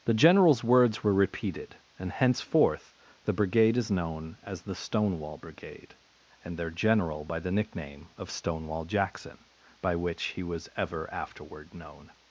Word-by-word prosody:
The 115 Hz, -, +3 dB
general's 165 Hz, -, +7 dB
words 120 Hz, -2 st, +4 dB
were 105 Hz, -1 st, +4 dB
repeated, 100 Hz, -1 st, -1 dB, 0.2 s
and 90 Hz, -1 st, -5 dB
henceforth 125 Hz, -1 st, +2 dB, 0.3 s
the -, -, +1 dB
brigade 110 Hz, +3 st, +3 dB
is 115 Hz, -3 st, -1 dB
known 80 Hz, -3 st, -3 dB
as -, -, -8 dB
the -, -, -5 dB
Stonewall 85 Hz, -8 st, -2 dB
Brigade, -, -, -14 dB, 0.5 s
and 85 Hz, 0 st, -7 dB
their 85 Hz, -1 st, -4 dB
general 85 Hz, -5 st, +1 dB
by 85 Hz, +2 st, -4 dB
the 90 Hz, +2 st, -4 dB
nickname 75 Hz, -8 st, -4 dB
of -, -, -8 dB
Stonewall 80 Hz, -1 st, -4 dB
Jackson, 100 Hz, +2 st, -3 dB, 0.3 s
by 90 Hz, -2 st, 0 dB
which 85 Hz, 0 st, -3 dB
he -, -, -3 dB
was 85 Hz, -2 st, -6 dB
ever -, -, -4 dB
afterward 75 Hz, +3 st, -9 dB
known. 75 Hz, -4 st, -14 dB
90 Hz, 150 wpm, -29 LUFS, 80-110 Hz, 0.5 s, general's